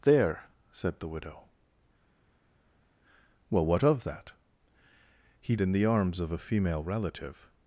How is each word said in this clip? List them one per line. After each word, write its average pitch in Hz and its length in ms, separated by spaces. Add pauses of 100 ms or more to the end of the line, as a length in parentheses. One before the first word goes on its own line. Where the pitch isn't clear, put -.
"There!" 123 420 (260)
said - 280
the 85 80
widow. 78 420 (2000)
"Well, 82 160
what 85 160
of 143 220
that?" - 300 (1040)
"He 117 200
in 92 120
the 101 120
arms 98 340
of 85 140
a 82 60
female 90 440
relative." 87 680 (160)